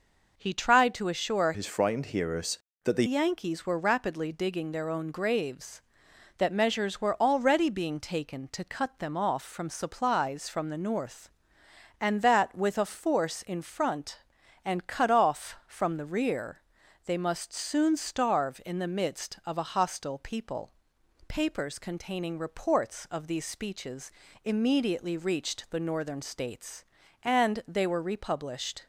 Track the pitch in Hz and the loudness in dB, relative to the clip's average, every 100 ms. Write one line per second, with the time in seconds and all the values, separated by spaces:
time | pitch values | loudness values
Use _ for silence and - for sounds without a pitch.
0 | _ _ _ _ 196 180 - 247 247 247 | _ _ _ _ -6 -2 6 8 8 2
1 | 190 170 - 214 165 127 95 - 101 117 | -4 -2 0 4 4 2 -4 4 4 4
2 | 139 104 82 82 85 - _ _ - 123 | -2 0 0 0 -2 -6 _ _ 0 4
3 | 120 277 330 349 180 160 - 170 196 247 | 4 4 2 0 -4 -4 -2 0 2 2
4 | 196 160 156 160 190 180 160 160 160 160 | 0 -4 -6 -2 -2 -2 -4 -4 -4 -4
5 | 160 156 208 233 143 127 - - _ _ | -4 -2 0 0 -2 -8 -16 -18 _ _
6 | _ - - - 180 196 226 226 202 - | _ -20 -20 0 2 4 2 2 -2 0
7 | 208 - 254 277 247 311 320 190 165 151 | -2 2 4 4 4 4 2 0 -4 -4
8 | - 165 147 135 135 - 180 - 262 _ | -4 -4 -4 -10 -10 -10 -10 -4 -4 _
9 | 156 156 196 135 - - 170 - 165 - | -4 0 0 0 -4 -8 -8 -6 -8 -2
10 | 247 208 139 143 - 170 156 156 196 220 | 2 2 0 -4 -6 -4 -4 -4 -2 -2
11 | 127 - - _ _ _ - - - _ | -4 -12 -20 _ _ _ -20 -20 -20 _
12 | 214 208 233 226 - 180 202 208 202 - | 0 4 6 6 4 0 0 2 -2 -2
13 | 330 262 160 - - 175 - - 294 147 | 0 2 0 -4 -6 -6 -6 -2 0 0
14 | - - _ _ _ _ 190 180 - - | -8 -16 _ _ _ _ -4 -4 -4 0
15 | 240 233 175 143 - - _ - 180 160 | 4 6 6 2 -10 -16 _ -2 0 0
16 | 147 185 262 139 113 - _ _ _ _ | -2 0 2 0 -4 -10 _ _ _ _
17 | - 175 175 170 - - - 294 311 311 | -4 0 0 -2 -6 -10 -2 4 4 4
18 | - - 247 175 135 - - 180 175 185 | 0 0 2 4 2 -4 -6 -4 -2 0
19 | 170 - - - - 165 160 196 180 - | -2 -2 -12 -10 -6 -6 -2 2 0 0
20 | 147 139 - 220 - - - _ _ _ | -8 -8 -6 -8 -6 -8 -8 _ _ _
21 | _ _ - - 311 - 147 - - 175 | _ _ -8 -2 -2 -2 -6 -6 -8 -8
22 | - 185 170 160 160 - - 302 - - | -6 -4 -4 -4 -6 -6 2 2 2 -10
23 | - 165 156 165 - - 214 190 135 131 | -8 -8 -4 -4 -4 -8 -8 -6 -8 -10
24 | - - - - 220 214 233 277 240 170 | -12 -20 -20 -8 -2 2 4 4 2 0
25 | 175 170 175 165 - - - 165 165 160 | -2 -2 0 -2 -2 -8 -6 -4 0 -2
26 | 151 139 - - 123 104 - - _ _ | -2 -6 -8 -6 -6 -6 -14 -16 _ _
27 | _ _ 240 254 226 214 - 185 185 175 | _ _ 2 4 4 2 -2 0 2 0
28 | 165 208 - 151 147 127 - - | -2 -4 -2 -4 -4 -6 -8 -8